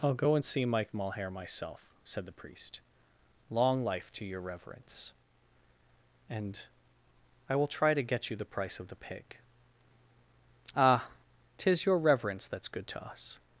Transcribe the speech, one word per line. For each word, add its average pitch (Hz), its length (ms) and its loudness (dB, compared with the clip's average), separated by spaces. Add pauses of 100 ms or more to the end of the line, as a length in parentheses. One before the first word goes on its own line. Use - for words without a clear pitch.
I'll 143 120 4
go 147 180 4
and 147 100 4
see 131 220 2
Mike 113 300 0
Mulhare 98 340 -4
myself," 87 580 -4 (160)
said - 220 -4
the 85 60 -14
priest." - 500 -14 (680)
Long 127 320 4
life 95 300 -2
to - 120 -10
your 92 160 -6
reverence."" - 720 -10 (1160)
And 104 300 -6 (880)
I 135 80 0
will 143 120 4
try 156 260 2
to 151 80 2
get 120 300 -2
you 113 40 -2
the 104 160 -8
price - 280 -4
of 92 80 -8
the 98 80 -12
pig." - 420 -12 (1400)
Ah, 131 320 6 (520)
'tis 180 260 2
your 185 140 6
reverence 127 480 2
that's - 200 -6
good - 200 -6
to - 160 -8
us." - 340 -10 (240)